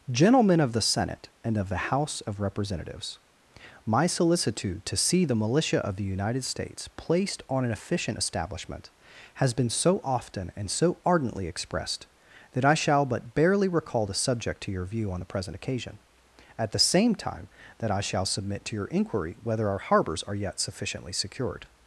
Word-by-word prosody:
Gentlemen 180 - +7
of 140 -7 +2
the 115 - +1
Senate - - +1
and 115 -1 -1
of 100 -3 -2
the - - -3
House 140 +2 0
of 105 -2 -8
Representatives: 100 -3 -5 0.7
My 135 +10 +4
solicitude 170 - +1
to 105 - -3
see 180 - +5
the 125 - 0
militia 135 +9 +2
of 105 -3 -4
the 105 - -6
United 100 +7 -3
States 135 - -5
placed 185 +5 -1
on 130 -1 0
an 120 - -1
efficient 115 - -3
establishment 100 - -5 0.4
has 130 -3 +2
been 120 -1 0
so 170 - +4
often 120 -8 -4
and 100 -3 -6
so 165 - +2
ardently 120 - +1
expressed - - -5 0.5
that 130 +2 0
I 150 +2 +8
shall 145 -2 +4
but 120 -2 -5
barely 190 +5 +5
recall 155 - 0
the 100 - -7
subject 120 +2 -1
to 100 - -6
your 90 -1 -5
view 105 -1 -4
on 90 - -6
the 90 - -9
present 95 0 -6
occasion, 110 -6 -6 0.6
at 110 -2 -1
the 100 - -3
same 200 - +6
time - - -8 0.3
that 115 -2 -1
I 95 - 0
shall 95 -2 -1
submit 100 0 -2
to 110 - -5
your 100 -2 -4
inquiry 205 +7 -2
whether 110 -2 -1
our 100 -1 -1
harbors 205 - +2
are 100 - -7
yet 100 -3 -6
sufficiently - - -4
secured. - - -4
115 Hz, 180 wpm, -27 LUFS, 100-160 Hz, 0.7 s, I